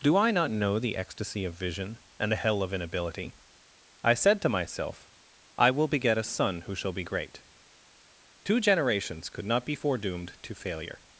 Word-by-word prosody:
Do 150 +5 +6
I 225 +3 +6
not 170 -7 +3
know 105 -1 +1
the 115 -3 -2
ecstasy 100 +2 -5
of 85 -2 -5
vision, 95 +5 -5 0.2
and 105 +1 0
the 110 - +3
hell 105 -3 +1
of 95 0 -2
inability? 85 -2 -4 0.7
I 120 - +6
said 200 - +5
to - - +3
myself,' 90 -6 -4 0.5
I 125 +1 +8
will 155 +4 +2
beget 125 -7 +3
a 110 - +1
son 95 -6 -1
who 100 - -8
shall 95 -1 -3
be 95 - -4
great' 85 - -6 1.0
Two 215 +5 +3
generations 120 - +2
could - - -9
not 120 +3 +1
be 150 - -1
foredoomed 105 -12 -3
to - - -9
failure. - - -7
110 Hz, 180 wpm, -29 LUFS, 95-135 Hz, 1.0 s, I